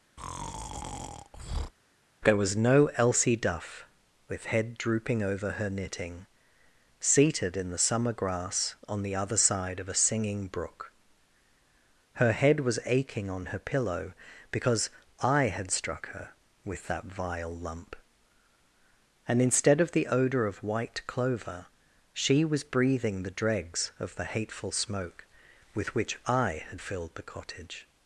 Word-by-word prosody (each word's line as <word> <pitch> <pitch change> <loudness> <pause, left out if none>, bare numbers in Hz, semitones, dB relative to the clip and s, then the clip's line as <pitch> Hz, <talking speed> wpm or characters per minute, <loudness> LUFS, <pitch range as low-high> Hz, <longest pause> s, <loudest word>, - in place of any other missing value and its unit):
There 105 -1 +7
was 100 0 +1
no 130 +6 +6
Elsie 120 0 +5
Duff, 110 - -4 0.4
with - - -8
head 115 +1 -1
drooping 115 +1 -1
over 100 0 -2
her 105 -3 -3
knitting, 90 -1 -8 0.7
seated 140 - +4
in 90 -1 -4
the 90 - -8
summer 115 +4 +3
grass 95 -2 -2
on 105 -1 -4
the 100 -1 -4
other 100 +3 -2
side 95 -1 +4
of 95 - -11
a 95 - +2
singing 100 -3 +2
brook. - - -10 1.2
Her 120 -2 +4
head 145 +4 +5
was 120 -4 0
aching 120 -5 -1
on 95 -1 -7
her - - -6
pillow - - -3 0.4
because - - +1 0.3
I 135 +2 +4
had 95 -1 -6
struck - - -2
her - - -13 0.3
with - - -9
that - - -6
vile 85 -3 -6
lump; 85 0 -11 1.3
and 120 +1 +3
instead 145 +5 +6
of 170 - +1
the 160 - +1
odour 125 -1 +2
of 100 0 -6
white 110 +3 -4
clover 115 -8 -4 0.5
she 145 +4 +4
was 150 -2 -1
breathing 125 -8 +1
the 95 -1 -9
dregs 105 -6 -1
of - - -8
the - - -5
hateful 110 -1 -6
smoke 95 -4 -3 0.5
with - - -4
which - - -2
I 120 -10 +1
had - - -13
filled 85 -2 -8
the - - -11
cottage. - - -13
110 Hz, 135 wpm, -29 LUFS, 95-125 Hz, 1.3 s, There